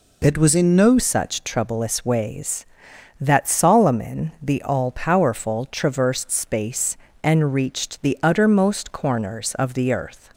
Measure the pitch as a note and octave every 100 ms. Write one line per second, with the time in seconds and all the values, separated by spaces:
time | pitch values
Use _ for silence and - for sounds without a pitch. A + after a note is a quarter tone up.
0 | _ _ D3 D#3 D#3 E3 F3 F3+ G#3+ B3+
1 | - G#2+ - - - - G#2+ A2+ A2+ -
2 | B2 A#2+ G#2+ C3 - - - _ - -
3 | - _ C#3 C#3+ - - E3 A3+ F#3 A#2
4 | A2 C3 D#3 - C#3+ C#3 - C#3 B2+ -
5 | - F#3 D3 G#2+ A2+ A2 C3 - D#3 C3
6 | B2+ C3 - - - A2+ G#2+ - - -
7 | - _ D3+ D#3+ D3+ C3+ C3 - - -
8 | C#3+ - D#3+ E3+ G#3+ G3+ F#3+ G3+ - -
9 | D3 A#2+ G2+ A2+ - - B2+ B2+ B2+ A2
10 | C#2+ - _